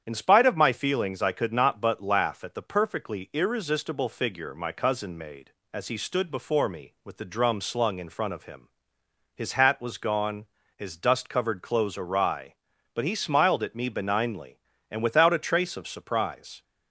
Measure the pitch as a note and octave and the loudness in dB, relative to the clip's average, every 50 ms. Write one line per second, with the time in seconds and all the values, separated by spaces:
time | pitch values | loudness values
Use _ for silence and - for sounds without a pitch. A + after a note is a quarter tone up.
0 | _ - A2+ - - - G3 A3+ B3 C4 G3 D#3+ D#3 C#3 A#2+ - - C#3 C#3 B2 | _ -8 -8 -4 6 8 8 8 8 6 6 6 4 4 4 2 0 0 0 0
1 | G#2+ F#2+ F#2+ F2+ G#2+ F#2+ F#2 - A#2+ A2 A2+ A#2+ B2+ C3+ - G#2+ A2 A2+ A2+ - | 0 -2 -2 0 0 0 0 0 -2 0 2 2 2 2 2 2 0 0 0 0
2 | G2 G2 G2+ G2 F2+ D#2 - - - F2+ _ G#2+ - _ - G3+ A3 G#3+ - - | 0 2 2 2 2 0 -2 -8 -14 -10 _ -12 -12 _ 0 0 0 0 -2 -8
3 | - - A2 F#2+ F#2+ _ - D3 F3 G#3+ A#3+ A#3 F3+ C#3+ D3+ D3+ - - D3+ C3+ | -6 -6 -8 -8 -8 _ -2 -2 0 0 -2 -4 -2 -2 -2 -2 -2 -6 -4 -4
4 | C3+ A#2 - - C3 A#2 F#2 F2 D#2+ C#2+ C2+ D#2+ E2+ E2 E2 - - C3 C3 A#2 | -4 -4 -2 -2 -4 -4 -2 -6 -10 -10 -8 -6 -6 -6 -4 0 0 0 0 -2
5 | G#2 F#2 E2 E2 D#2+ D2+ D2 C#2 C2+ _ _ _ _ _ - G2+ G2 - A#2 G#2+ | -6 -10 -8 -8 -10 -12 -12 -16 -18 _ _ _ _ _ -10 -10 -8 -6 -8 -8
6 | - - - F3+ F#3+ E3 C#3 B2 - - D3+ D3 C3 G#2+ F2 D#2 C2+ - _ _ | -8 -4 -4 -4 -4 -4 -6 -10 -4 0 0 2 2 0 -4 -8 -14 -18 _ _
7 | _ G#2 F#2+ - A2 F#2 F2 A2+ B2 A#2+ A2+ G2+ - - - A#2+ A#2 G#2+ G2 F2+ | _ -16 -12 -12 -12 -8 -2 0 2 2 2 0 -6 -6 -2 0 0 0 0 -4
8 | F2 E2 - - A2 G2+ F2+ D#2+ - - D2 C2 B1 _ _ _ _ _ _ _ | -8 -10 -6 -4 -4 -4 -4 -6 -10 -16 -16 -18 -20 _ _ _ _ _ _ _
9 | _ _ _ _ _ _ _ - A#2 G#2+ - C3+ C3 C3+ C#3 - B2 B2 A2 - | _ _ _ _ _ _ _ -8 -8 -4 2 4 4 4 4 2 -6 -8 -8 -4
10 | - A2 G#2+ G#2 G#2 G#2+ G#2 G#2 G#2+ _ _ _ _ _ _ _ G#2+ F#2 D#2+ E2+ | -2 0 0 0 0 -2 -4 -8 -12 _ _ _ _ _ _ _ -10 -10 -10 0
11 | - B2 B2+ - - - - B2+ A2 A2+ G#2+ F2+ - - A#2 A2+ G#2+ G2+ F#2 G2+ | 2 2 2 2 0 -2 -2 0 0 0 -4 -4 -4 -2 0 0 0 0 -2 -6
12 | F#2 F2 F#2+ G2 F#2+ F2+ D#2 C#2+ C2+ C2+ _ _ _ _ _ _ _ _ _ A#2+ | -4 0 2 2 2 2 0 -4 -8 -16 _ _ _ _ _ _ _ _ _ -4
13 | B2 D3 C#3 - - - C#3+ C#3+ E3 F#3+ E3+ A#2 A2 F2 - A2+ B2 B2+ G#2 G#2+ | -2 -2 -4 -4 -4 0 2 4 4 4 2 0 -2 -6 -4 -6 -6 -4 -4 -4
14 | F#2+ G2+ G2+ G#2+ A#2 A#2+ G#2+ E2 C#2+ B1+ - _ _ _ _ _ _ _ - A2+ | -2 0 0 0 0 -2 -4 -8 -12 -14 -20 _ _ _ _ _ _ _ -6 -2
15 | A2+ A#2 - D3+ E3 E3+ E3+ D#3+ - - E3+ F3 F3+ F3+ - - - - - - | -2 2 4 6 6 6 4 0 -2 -2 0 0 -2 -2 -8 -10 -10 -10 -14 -14
16 | _ - A#2+ A2+ G#2 E2+ C2+ B1 - - - - _ _ _ _ _ _ | _ -2 0 0 0 -2 -4 -10 -16 -20 -20 -20 _ _ _ _ _ _